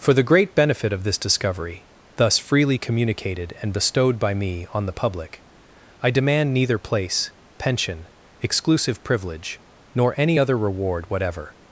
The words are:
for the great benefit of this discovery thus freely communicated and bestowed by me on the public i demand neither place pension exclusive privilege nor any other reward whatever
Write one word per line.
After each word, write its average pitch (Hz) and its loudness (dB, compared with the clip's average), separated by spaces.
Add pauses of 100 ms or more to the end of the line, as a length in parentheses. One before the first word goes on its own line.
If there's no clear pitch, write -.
for 139 4
the 135 4
great 180 4
benefit 143 2
of 95 -6
this 101 -2
discovery 90 -4 (280)
thus 113 2
freely 143 2
communicated 101 -2
and 107 -2
bestowed 123 2
by 104 0
me 92 -4
on 104 -2
the 90 -6
public 90 -6 (580)
i 127 2
demand 139 2
neither 123 2
place - -4 (240)
pension - -4 (320)
exclusive - 0
privilege 90 -4 (340)
nor 123 2
any 156 2
other 135 2
reward 95 -2
whatever 87 -4 (140)